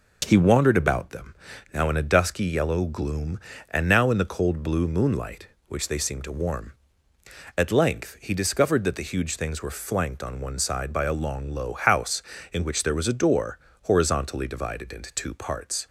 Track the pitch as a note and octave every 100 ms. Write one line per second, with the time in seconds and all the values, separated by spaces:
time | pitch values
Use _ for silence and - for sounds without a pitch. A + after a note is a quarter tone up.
0 | _ _ - G#2 F2+ A#2+ C#3 G#2+ C#2+ B1+
1 | - - - - - - - D#2 D#2 D#2
2 | D2+ F2+ F2 - F#2+ D#2+ D#2 E2 F2+ D2
3 | C#2+ D2+ D#2 E2+ - - - D#2 E2+ G#2
4 | B2+ A2 F2 - F2+ E2 D2+ E2 E2+ D#2+
5 | C3+ D#2 A1+ - - _ _ C#2+ - D2
6 | - C2+ C#2 C#2+ F2 C2+ A1 - _ _
7 | _ _ - - - - - A#2+ D#3 B1+
8 | - - - F#2+ F#2+ - C#3 D3 F2+ -
9 | D#2 F#2 E2 - D#2+ D#2 C#2+ - - G2+
10 | D#2 C2 B1 C2 C2 C2 - C2 C#2 D2+
11 | D2 D#2 D2+ C2+ C#2 D2 B1 A#1+ - E2
12 | - - - - - F2 D#2 - D#2 D2+
13 | F2+ B2 E3+ F2 A1+ - _ _ - F#2
14 | E2 D2+ C#2 C2 C2 B1+ A#1+ A1+ - A1+
15 | A#1 - C2 - - B1 - - -